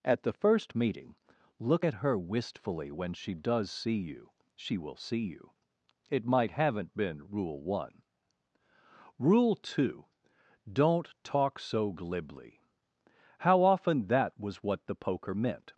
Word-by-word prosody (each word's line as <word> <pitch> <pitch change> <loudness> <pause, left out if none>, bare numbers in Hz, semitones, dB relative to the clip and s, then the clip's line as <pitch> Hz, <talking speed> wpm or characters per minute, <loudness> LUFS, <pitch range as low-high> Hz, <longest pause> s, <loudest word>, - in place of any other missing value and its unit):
"At - - +2
the - - 0
first 215 0 +3
meeting 115 -3 -2 0.4
look 165 +9 +2
at 165 -3 +2
her 140 -2 +1
wistfully 100 -6 -5
when 90 +5 -6
she 95 +2 -7
does 105 +4 0
see 115 +4 -2
you. 90 -6 -8 0.2
She - - -4
will - - -9
see 115 -1 -4
you." - - -11 0.6
It - - -1
might 125 -2 +3
haven't 125 - 0
been 85 -8 -3
Rule 95 -8 -5
One. 95 +6 -5 1.2
Rule 210 - +6
Two: - - -2 0.7
"Don't 160 - +3
talk 140 -1 +1
so 105 -2 -1
glibly." 85 -2 -9 0.8
How 185 +1 +7
often 185 -4 +5
that 130 +1 +2
was 100 -3 -8
what - - -3
the - - -4
poker 95 +1 -4
meant! 120 +4 -2
115 Hz, 140 wpm, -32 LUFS, 95-145 Hz, 1.2 s, How